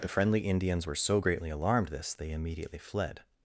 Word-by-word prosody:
The 95 Hz, -, -3 dB
friendly 105 Hz, +4 st, +3 dB
Indians 95 Hz, -4 st, 0 dB
were 75 Hz, -1 st, -5 dB
so 100 Hz, +7 st, +4 dB
greatly 85 Hz, -4 st, +1 dB
alarmed 100 Hz, +7 st, +2 dB
this 80 Hz, -, -5 dB
they 80 Hz, -, -8 dB
immediately 80 Hz, +1 st, -6 dB
fled. -, -, -5 dB
90 Hz, 190 wpm, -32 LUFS, 80-100 Hz, -, so